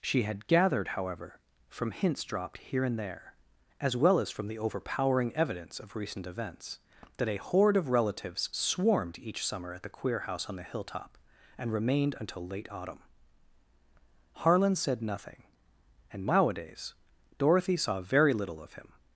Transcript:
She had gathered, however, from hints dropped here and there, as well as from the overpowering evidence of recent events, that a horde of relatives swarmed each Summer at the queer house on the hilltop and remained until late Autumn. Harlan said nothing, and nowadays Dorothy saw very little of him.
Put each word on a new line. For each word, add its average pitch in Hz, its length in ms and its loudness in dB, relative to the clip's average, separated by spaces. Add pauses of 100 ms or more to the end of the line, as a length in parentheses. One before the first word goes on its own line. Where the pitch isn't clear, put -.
She 127 220 0
had 104 240 -6
gathered, 165 420 4
however, 90 500 -6 (300)
from 113 220 -4
hints 165 320 0
dropped 90 340 -6
here - 260 -2
and 123 140 0
there, 95 380 -8 (440)
as 131 160 0
well 156 240 6
as 107 120 -2
from 101 160 -6
the 110 100 -6
overpowering 123 760 0
evidence 98 440 -4
of - 160 -14
recent 101 300 -6
events, 92 540 -8 (380)
that 117 120 0
a 104 80 -2
horde 196 400 4
of 160 120 0
relatives 107 640 0
swarmed 156 680 0
each 117 260 -6
Summer 90 280 -4
at 90 100 -12
the 104 60 -10
queer 120 320 -2
house - 280 -6
on 98 60 -6
the 90 80 -8
hilltop - 540 -8 (400)
and 120 140 -4
remained 135 480 2
until 92 260 -8
late 98 260 -8
Autumn. 90 320 -8 (1300)
Harlan 190 420 4
said 123 280 -2
nothing, - 400 -6 (680)
and 95 140 -6
nowadays 117 680 2 (420)
Dorothy 180 400 6
saw 95 240 0
very 135 320 6
little 90 280 -2
of 76 120 -16
him. - 200 -18 (220)